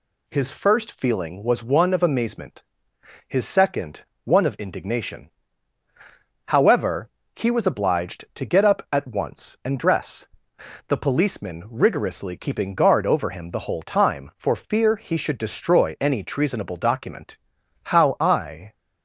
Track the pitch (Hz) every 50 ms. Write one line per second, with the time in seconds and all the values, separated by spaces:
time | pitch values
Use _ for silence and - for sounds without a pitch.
0 | _ _ _ _ _ _ - 143 131 - - - - 196 214 240 - - - -
1 | - 123 113 95 85 80 87 98 104 117 120 113 113 117 135 156 175 185 185 170
2 | 175 165 139 127 117 107 - - 73 65 _ - _ _ _ _ _ _ _ _
3 | _ - - - _ _ - 131 117 - - 190 190 185 - 110 87 76 - -
4 | - _ _ _ _ 113 147 196 190 143 104 - 104 98 87 95 78 95 117 120
5 | 104 - - 58 62 - _ _ _ _ _ _ _ _ _ _ _ _ _ _
6 | - - - _ _ _ _ _ _ - 151 143 139 185 247 185 117 95 85 85
7 | 110 _ _ _ _ _ _ - - 233 240 240 185 185 127 104 101 95 90 87
8 | 90 92 - - - _ _ - - 101 - 190 202 208 196 - - _ - 143
9 | - 131 107 101 87 67 - - - - - _ _ 131 139 131 - 180 160 -
10 | - - - - - _ - _ _ _ _ _ - - - - _ _ 143 -
11 | - 143 127 143 196 202 - - - 95 80 82 90 110 120 113 165 233 190 147
12 | 107 92 - - - 92 90 - - 147 120 - 101 95 98 - 156 196 160 110
13 | 92 98 139 147 113 92 98 92 82 87 - 110 - - 92 82 - - - 196
14 | 208 139 85 69 69 73 _ _ - 143 120 - - _ 208 220 226 220 220 -
15 | - - 165 160 - - 139 - 113 107 - - - - 180 160 104 80 78 _
16 | 131 147 139 107 90 - - 139 147 139 - 110 98 - 90 85 - 117 131 131
17 | - - 69 - - - - _ _ _ _ _ _ _ _ _ _ - - 170
18 | 160 139 131 _ 156 180 175 117 85 76 78 80 95 104 _ _ _ _ _ _